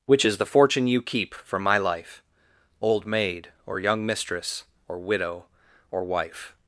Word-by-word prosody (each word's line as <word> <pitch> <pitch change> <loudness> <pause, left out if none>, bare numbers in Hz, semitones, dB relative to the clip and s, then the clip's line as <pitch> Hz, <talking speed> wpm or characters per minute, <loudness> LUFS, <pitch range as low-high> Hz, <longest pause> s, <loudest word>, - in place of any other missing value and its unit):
Which 140 -2 +6
is 105 -2 +3
the - - 0
fortune 140 -2 +5
you 125 0 +3
keep - - -3
for 95 - -5
my 100 +1 +4
life, 85 -4 -3 0.6
Old 110 -1 +1
maid 105 -6 -2 0.2
or - - -5
young 110 +3 +1
mistress 105 -5 -3 0.2
or 90 - -8
widow 85 -1 -3 0.5
or 95 -1 -3
wife? 90 0 -5
100 Hz, 160 wpm, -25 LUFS, 90-110 Hz, 0.6 s, Which